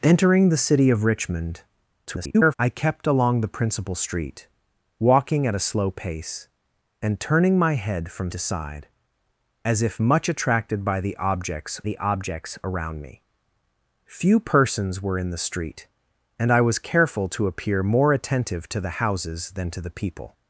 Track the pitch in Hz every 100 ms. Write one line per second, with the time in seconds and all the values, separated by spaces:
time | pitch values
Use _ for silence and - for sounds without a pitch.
0 | 147 170 185 185 190 160 - 143 135 113
1 | 110 110 - 85 82 82 _ _ _ _
2 | - - - - 160 - 120 - 156 -
3 | - 135 123 120 107 - 113 - 95 90
4 | - 90 71 - - _ _ _ _ _
5 | 113 131 - 151 131 101 - 107 98 -
6 | 90 80 - - - _ _ _ _ _
7 | 107 104 - 156 185 185 165 143 101 92
8 | 82 - 92 90 - 87 73 73 - _
9 | _ _ _ _ _ _ 117 110 113 -
10 | 113 156 - 151 - 113 - 104 101 95
11 | 98 - 95 95 90 78 - - 104 -
12 | 101 101 95 78 - - 95 90 80 78
13 | 69 - _ _ _ _ _ _ _ _
14 | _ - 175 220 - 143 127 - 98 92
15 | 98 92 90 85 - 90 80 - - _
16 | _ _ _ - 120 120 120 110 - 170
17 | 165 - 95 - 101 - - 98 95 120
18 | 147 139 - 131 120 87 - 110 90 -
19 | 113 95 82 82 - 92 87 92 85 -
20 | 98 - 57 _